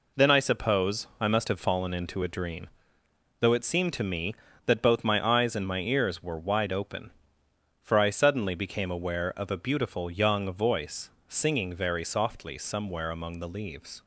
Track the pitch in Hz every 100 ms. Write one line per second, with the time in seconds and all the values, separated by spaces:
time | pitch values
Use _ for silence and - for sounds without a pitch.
0 | _ - 139 139 - 117 - 98 92 104
1 | - - 107 110 - 101 - 92 90 90
2 | 87 95 87 92 87 82 87 _ _ _
3 | _ _ _ _ 117 120 - 175 180 -
4 | 101 85 87 - - - - 113 120 117
5 | 113 104 107 120 120 107 95 92 92 139
6 | 110 87 90 82 82 107 101 95 101 95
7 | - - _ _ _ _ _ _ - 107
8 | 104 - 143 139 98 87 95 - 90 87
9 | 87 87 90 - 98 95 123 143 117 92
10 | 87 87 107 101 98 90 117 95 73 -
11 | - _ _ - 156 143 90 85 90 85
12 | 82 107 113 - 82 67 - 104 104 85
13 | 82 82 85 85 85 95 104 69 - -